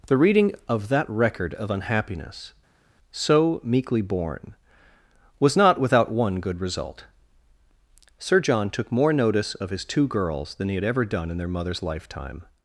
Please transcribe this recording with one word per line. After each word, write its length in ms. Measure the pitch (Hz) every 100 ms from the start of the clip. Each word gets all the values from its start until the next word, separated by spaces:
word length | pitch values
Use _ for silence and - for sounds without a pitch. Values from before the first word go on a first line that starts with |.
| -
The 100 | 131
reading 360 | 175 208 202 - -
of 220 | 113 101
that 180 | 139 156
record 460 | 107 117 - 87
of 160 | 82 117
unhappiness, 840 | 98 92 110 - 87 71 - - _ _ _ _ _ _
so 500 | - - 151 165 165
meekly 380 | 117 127 127 117
borne, 520 | 98 92 82 69 - - _ _ _ _ _ _ _ _
was 160 | 139 180
not 240 | 196 165
without 320 | 127 123 113
one 280 | 113 110 92
good 200 | 92 87
result. 460 | 92 82 67 - - _ _ _ _ _ _ _ _ _ _ _
Sir 220 | - 185
John 300 | 151 113 101
took 220 | - 113
more 220 | 120 151
notice 400 | 151 113 104 101
of 160 | - 95
his 160 | 95 -
two 200 | - 139
girls 480 | 107 87 73 73
than 140 | - 98
he 60 |
had 100 | 95
ever 220 | 101 127 110
done 240 | 98 82
in 80 | 85
their 100 | 87
mother's 340 | 87 87 90
lifetime. 640 | 85 78 - - 69 87 - _